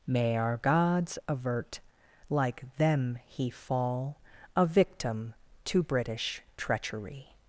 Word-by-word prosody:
May 120 -3 +2
our 115 +1 +1
gods 170 +7 +3
avert 125 -5 -3 0.5
like 140 -1 0
them, 140 -6 +3
he 130 0 -3
fall 125 +3 -2 0.4
a 180 - +7
victim 145 - +2 0.3
to 185 -2 +3
British 120 -7 -2
treachery!" 130 +6 -4
130 Hz, 105 wpm, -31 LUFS, 120-155 Hz, 0.5 s, a